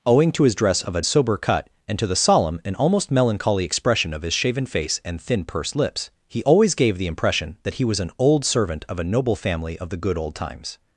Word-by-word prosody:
Owing 145 +7 +5
to 155 - +1
his 125 -6 +5
dress 95 -5 +2
of 100 - -8
a 85 - -1
sober 115 - +3
cut, - - -1 0.2
and - - -5
to - - 0
the - - -2
solemn 80 +1 +4
and 95 -1 -5
almost 190 - +1
melancholy 110 -6 +2
expression 85 -1 +1
of 75 +1 -9
his 85 0 -4
shaven 130 +7 0
face - - -2
and 85 -1 -8
thin 80 - -2
pursed - - -5
lips, - - -2 0.2
he 115 - -6
always 180 +7 +6
gave 115 -10 +2
the 95 -2 -4
impression 80 - -2
that - - -5
he 130 - -1
was 105 -3 0
an 85 - -6
old 145 +2 +4
servant 100 -12 0
of 90 - -7
a 85 - -3
noble 115 +4 0
family 80 -4 -5
of 90 -2 -10
the 95 - -7
good 90 0 -2
old 80 -1 -6
times. - - -9
105 Hz, 240 wpm, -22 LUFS, 85-130 Hz, 0.2 s, always